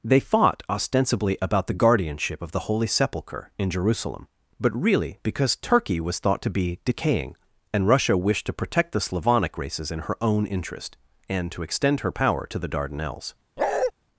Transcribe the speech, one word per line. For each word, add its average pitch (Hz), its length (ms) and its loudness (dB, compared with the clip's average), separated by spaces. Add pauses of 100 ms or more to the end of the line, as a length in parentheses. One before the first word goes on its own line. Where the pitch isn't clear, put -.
They 123 160 6
fought 196 480 2
ostensibly 104 760 0
about 95 240 0
the 90 80 -2
guardianship 90 680 2
of 80 100 -10
the - 140 -4
Holy 110 220 0
Sepulchre - 680 -4
in 98 120 0
Jerusalem, 92 580 -2 (300)
but 117 160 0
really 123 500 0
because 131 340 0
Turkey 104 420 2
was 85 200 -4
thought 98 220 2
to 110 80 -2
be 90 360 -2
decaying, 117 500 -2 (380)
and 98 120 2
Russia 113 300 4
wished 98 300 0
to - 80 -4
protect - 380 -2
the - 100 0
Slavonic 92 580 0
races 78 320 -6
in 80 100 -4
her - 220 -4
own 107 240 2
interest, - 520 -6 (300)
and 90 220 -2
to 85 140 -6
extend 139 380 0
her 90 100 0
power 104 340 0
to - 140 -6
the 82 80 -4
Dardanelles. 71 680 -4 (840)